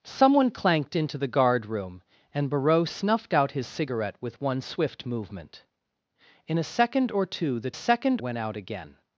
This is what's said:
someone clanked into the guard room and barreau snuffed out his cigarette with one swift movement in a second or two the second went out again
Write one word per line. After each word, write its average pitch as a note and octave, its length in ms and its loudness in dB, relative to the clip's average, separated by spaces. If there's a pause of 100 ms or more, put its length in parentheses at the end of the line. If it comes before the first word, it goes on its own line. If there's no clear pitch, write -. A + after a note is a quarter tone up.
someone C4+ 480 4
clanked E3 440 0
into D#3 220 -2
the C3+ 100 -2
guard B2 380 4
room F#2+ 360 -8 (320)
and C#3+ 160 -2
barreau D3+ 360 2
snuffed G#3 480 -2
out C#3+ 180 2
his C3 160 -6
cigarette A#2 520 -4
with A#2+ 220 -8
one C3+ 200 -2
swift - 440 -6
movement G2+ 580 -8 (840)
in D#3+ 100 0
a E3 60 0
second A#3+ 480 0
or G3 140 0
two C#3 340 -2
the A#2 140 -6
second A#3+ 480 0
went B2 200 -4
out A2 180 -4
again F2+ 400 -10 (220)